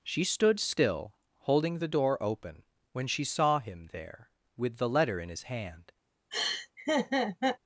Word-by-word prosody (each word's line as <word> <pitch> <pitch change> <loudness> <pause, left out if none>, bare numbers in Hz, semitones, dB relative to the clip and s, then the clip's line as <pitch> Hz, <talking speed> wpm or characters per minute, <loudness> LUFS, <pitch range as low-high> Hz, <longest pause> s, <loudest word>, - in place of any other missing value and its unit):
She 160 - -1
stood 215 +3 +4
still - - +1 0.3
holding 160 +4 +2
the 165 0 -3
door 135 -5 +2
open 105 -6 -5 0.3
when 130 +1 -5
she 145 +4 0
saw 150 +1 +3
him 85 - -14
there - - -13 0.3
with 120 0 -3
the 120 -1 0
letter 120 - +3
in 85 0 -9
his 85 - -9
hand. 90 -9 -9
130 Hz, 140 wpm, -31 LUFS, 100-150 Hz, 0.3 s, stood